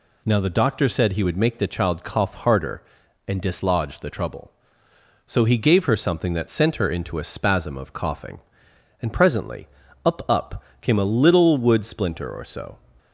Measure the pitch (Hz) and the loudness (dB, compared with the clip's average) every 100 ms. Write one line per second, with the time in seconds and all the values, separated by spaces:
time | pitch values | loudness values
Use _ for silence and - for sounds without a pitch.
0 | _ _ - 104 95 87 127 - 135 - | _ _ 0 0 2 2 0 2 0 2
1 | 110 95 90 85 117 - 95 - 95 85 | 0 2 0 2 0 0 -6 0 -2 -2
2 | - 110 98 - - 107 76 - _ _ | -4 -2 -2 -2 2 2 0 -10 _ _
3 | _ _ - 98 90 - 95 87 76 - | _ _ -6 -4 -4 -2 0 0 -2 -8
4 | 76 - 85 - - _ _ _ _ _ | -12 -6 -6 -6 -18 _ _ _ _ _
5 | _ _ - 127 113 120 139 180 175 110 | _ _ -4 0 2 2 4 4 2 0
6 | - 85 92 85 78 - 156 - 87 87 | 0 -2 -2 -2 -4 0 0 2 -2 -2
7 | 82 80 - - 104 95 80 67 67 - | -4 -6 -6 -2 0 0 -2 -10 -12 -6
8 | 80 73 - - _ _ _ _ _ _ | -6 -6 -10 -16 _ _ _ _ _ _
9 | 117 - 180 117 55 60 92 _ _ _ | -6 4 4 2 -6 -12 -14 _ _ _
10 | 135 - - 104 - - _ _ - 107 | -4 -2 -2 -2 -2 -14 _ _ 0 2
11 | 98 117 151 175 170 143 120 113 101 - | 2 4 6 6 4 4 4 2 0 -4
12 | 92 78 62 50 62 - 50 - _ _ | -4 -4 -10 -10 -12 -12 -12 -16 _ _
13 | _ | _